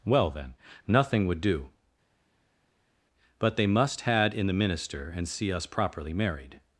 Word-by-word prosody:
"Well, - - +4
then, 70 -5 -12 0.3
nothing 125 -7 +4
would 85 -2 -2
do, 80 -11 -1 1.7
but 110 0 +1
they 105 -3 +3
must 125 +8 +2
had 110 -3 +3
in 105 -3 -2
the 95 - 0
minister 85 -7 -2
and 85 0 -6
see 100 +4 -3
us 90 -2 -4
properly 75 +2 -4
married. 90 -8 -4
95 Hz, 150 wpm, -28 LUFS, 80-110 Hz, 1.7 s, Well